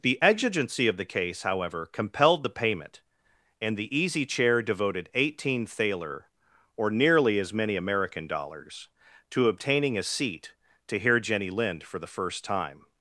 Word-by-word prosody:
The 125 +1 +3
exigency 190 - +4
of 110 - +2
the 100 - -5
case, 90 0 -3
however, 85 -3 -3
compelled 145 - +3
the - - -2
payment, 110 -2 -3 0.6
and 110 -1 -2
the 110 +7 -4
Easy 160 -4 +1
Chair 120 -1 +3
devoted 100 -6 -2
eighteen 135 -3 0
thaler, 100 -4 -4 0.5
or 105 - 0
nearly 140 -2 +5
as 95 -1 -3
many 110 -2 -1
American 95 -3 -2
dollars, - - -9 0.4
to 125 -3 +3
obtaining 140 0 +1
a 95 - -1
seat - - -3 0.4
to - - -1
hear 120 0 +5
Jenny 105 -3 -2
Lind 95 -6 -3
for - - -10
the - - -12
first - - -6
time. - - -5
110 Hz, 155 wpm, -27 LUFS, 100-135 Hz, 0.6 s, nearly